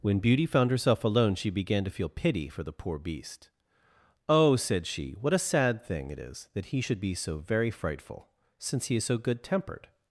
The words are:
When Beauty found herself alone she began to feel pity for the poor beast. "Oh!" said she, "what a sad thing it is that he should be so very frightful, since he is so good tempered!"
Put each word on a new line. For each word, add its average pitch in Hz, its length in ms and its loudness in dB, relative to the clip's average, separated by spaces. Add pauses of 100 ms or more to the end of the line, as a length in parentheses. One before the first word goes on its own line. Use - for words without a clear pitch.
When 101 180 2
Beauty 123 260 4
found 127 260 2
herself 123 320 2
alone 110 320 4
she 107 140 -4
began 98 340 0
to 95 80 -4
feel 85 180 -4
pity 78 400 -2
for - 140 -8
the 78 100 -8
poor 82 240 -6
beast. 78 540 -10 (760)
"Oh!" 156 280 6
said 92 320 -2
she, 69 240 -8
"what 131 220 -2
a 185 60 2
sad 127 460 0
thing 71 240 -4
it 71 100 -8
is 64 340 -14
that 95 140 -6
he 131 140 -2
should 117 220 -2
be 95 140 -2
so 82 220 -6
very 110 320 0
frightful, - 600 -8 (280)
since - 300 -4
he 123 80 0
is 110 80 0
so 123 160 0
good 120 260 -2
tempered!" - 460 -6 (220)